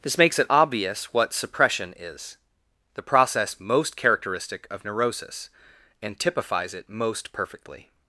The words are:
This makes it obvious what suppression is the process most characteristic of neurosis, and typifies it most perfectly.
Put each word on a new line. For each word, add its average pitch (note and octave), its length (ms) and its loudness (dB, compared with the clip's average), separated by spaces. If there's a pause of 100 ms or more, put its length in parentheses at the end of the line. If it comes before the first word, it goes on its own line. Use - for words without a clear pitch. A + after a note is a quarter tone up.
This C#3 160 -4
makes E3+ 220 6
it C3 80 2
obvious B2 640 2
what A#2 220 2
suppression G2+ 640 0
is - 400 -14 (580)
the - 60 -8
process B2+ 580 2
most B2 360 0
characteristic G2 720 -2
of G2+ 140 -12
neurosis, A2 640 -4 (540)
and G#2 180 -10
typifies F#2 540 -4
it F#2 160 -14
most A2 420 -6
perfectly. - 600 -10 (160)